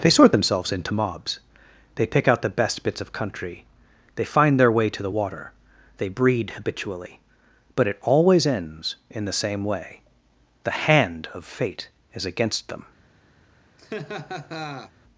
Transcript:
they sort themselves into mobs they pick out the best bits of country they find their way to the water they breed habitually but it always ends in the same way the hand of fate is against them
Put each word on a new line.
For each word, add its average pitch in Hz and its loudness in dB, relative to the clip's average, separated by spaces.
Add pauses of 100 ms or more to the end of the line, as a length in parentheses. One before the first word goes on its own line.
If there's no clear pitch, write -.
they 165 6
sort 247 10
themselves 95 0
into 92 -4
mobs 95 -6 (560)
they 113 0
pick 139 0
out 120 6
the 101 -4
best - -2
bits 104 -4
of - -10
country 92 -8 (500)
they 113 -2
find 147 4
their 123 6
way 110 2
to - -6
the 98 -4
water 95 -6 (440)
they 101 -4
breed 120 0
habitually 95 -8 (560)
but 123 2
it 101 -4
always 165 4
ends 85 -4 (120)
in 107 -6
the 95 -4
same 101 -4
way 95 -6 (600)
the - -4
hand 95 2
of 87 -12
fate - -6 (240)
is 92 -8
against 107 -4
them - -14 (2250)